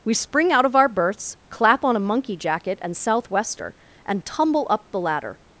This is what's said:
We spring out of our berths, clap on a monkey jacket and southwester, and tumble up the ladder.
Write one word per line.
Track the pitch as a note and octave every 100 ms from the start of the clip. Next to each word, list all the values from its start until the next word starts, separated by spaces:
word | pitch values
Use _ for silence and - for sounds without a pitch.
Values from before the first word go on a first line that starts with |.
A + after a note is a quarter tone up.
We | G#3+
spring | A3+ - C#4+ F4
out | C4+
of | C4
our | C4+ C4+
berths, | F#3 F3 G#3 - - _
clap | - G#3+ B3+
on | C4+
a | A3+
monkey | G3 A#3 C4
jacket | F3+ E3+ D#3+ - G3
and | F3+ E3+
southwester, | A#3 A3+ - G3 A3 - F2 - - -
and | - G3+
tumble | - - D#4 D4 -
up | G#3+ -
the | G3
ladder. | F3 D3+ A2+ F#2+ _ _